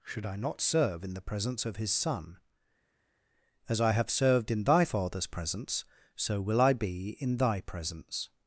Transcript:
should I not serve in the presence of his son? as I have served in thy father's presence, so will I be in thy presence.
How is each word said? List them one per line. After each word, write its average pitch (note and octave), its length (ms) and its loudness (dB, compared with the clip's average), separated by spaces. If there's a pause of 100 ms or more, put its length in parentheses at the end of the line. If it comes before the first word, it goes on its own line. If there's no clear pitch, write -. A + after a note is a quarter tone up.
should - 220 -6
I G2 100 -4
not A#2+ 260 -4
serve G#2 420 2
in F#2 100 -6
the F#2 80 -6
presence A2+ 440 -4
of G#2 120 -4
his A2 140 -2
son? F2 480 -4 (1300)
as A2+ 140 0
I A2+ 100 4
have A2+ 180 2
served B2+ 420 4
in G#2+ 120 0
thy D#3+ 220 6
father's F#2 440 -2
presence, - 580 -6 (300)
so G#2 260 -2
will G#2+ 200 2
I C3+ 120 8
be F#2+ 460 -4
in B2+ 180 0
thy A2+ 240 2
presence. - 680 -8 (180)